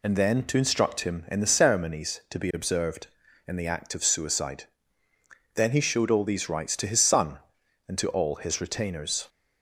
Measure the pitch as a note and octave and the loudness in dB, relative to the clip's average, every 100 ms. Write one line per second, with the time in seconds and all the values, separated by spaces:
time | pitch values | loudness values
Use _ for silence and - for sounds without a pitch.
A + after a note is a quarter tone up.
0 | G#2 G2 G2 B2 - C3 C3+ - G#2 - | 2 4 4 2 2 0 2 2 2 2
1 | F2 E2+ - G2+ G#2 - D#3 G2 E2 D#2 | -4 -6 -4 -2 2 6 6 4 0 -6
2 | D2+ - _ F2+ F#2 E2+ - F2 E2 - | -8 -10 _ -4 -4 -4 -2 0 0 -4
3 | - _ _ _ - F2+ E2+ E2+ - - | -18 _ _ _ -8 -4 -2 -4 -6 -2
4 | - - D#2 - C#2+ C#2 - _ _ _ | 0 0 -2 -2 -4 -8 -16 _ _ _
5 | _ _ _ - _ - A2+ D3 C#3+ A#2+ | _ _ _ -20 _ 0 2 2 2 0
6 | A2+ A2 G2+ G2 - D#2+ D#2 - G2+ A2+ | 4 4 2 -2 -2 -4 -4 -6 0 2
7 | - C#3+ D#2+ C2 _ _ _ _ - F#2+ | 4 4 2 -6 _ _ _ _ -10 -4
8 | - F#2+ D#2 D2 E2+ - F2+ - G#2 E2 | -2 0 -2 -4 -6 -6 -6 -4 -4 -6
9 | D2 - - _ _ _ | -6 -6 -6 _ _ _